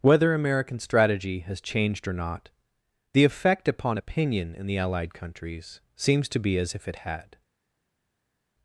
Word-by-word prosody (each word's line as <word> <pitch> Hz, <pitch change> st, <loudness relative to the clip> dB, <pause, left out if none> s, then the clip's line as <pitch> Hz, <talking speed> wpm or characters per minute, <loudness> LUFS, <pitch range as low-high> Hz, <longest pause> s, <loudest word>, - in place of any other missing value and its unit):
Whether 160 Hz, +4 st, +7 dB
American 135 Hz, -5 st, 0 dB
strategy 105 Hz, -5 st, +2 dB
has 95 Hz, 0 st, -9 dB
changed 105 Hz, -3 st, -2 dB
or 95 Hz, -, -2 dB
not, 85 Hz, -1 st, -7 dB, 0.6 s
the 140 Hz, -, +8 dB
effect 185 Hz, +6 st, +3 dB
upon 120 Hz, -7 st, 0 dB
opinion 100 Hz, -, -2 dB
in 95 Hz, +1 st, -9 dB
the 100 Hz, 0 st, -2 dB
Allied 90 Hz, -2 st, -3 dB
countries 85 Hz, -1 st, -12 dB, 0.2 s
seems 140 Hz, -, +2 dB
to 130 Hz, -, -1 dB
be 100 Hz, -4 st, 0 dB
as 90 Hz, -1 st, -2 dB
if -, -, -9 dB
it -, -, -8 dB
had. -, -, -10 dB
105 Hz, 155 wpm, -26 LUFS, 90-135 Hz, 0.6 s, the